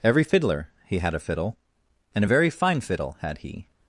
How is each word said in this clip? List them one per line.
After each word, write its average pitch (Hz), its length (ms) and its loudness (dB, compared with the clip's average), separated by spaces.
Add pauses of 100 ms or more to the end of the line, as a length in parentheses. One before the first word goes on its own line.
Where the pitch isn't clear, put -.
Every 127 200 4
fiddler 101 460 2 (160)
he 98 120 -4
had 87 160 -2
a 80 60 -4
fiddle, 82 380 -4 (580)
And 208 100 2
a - 20 4
very 160 240 2
fine 180 300 0
fiddle 85 400 -6
had 78 200 -8
he! - 300 -14 (180)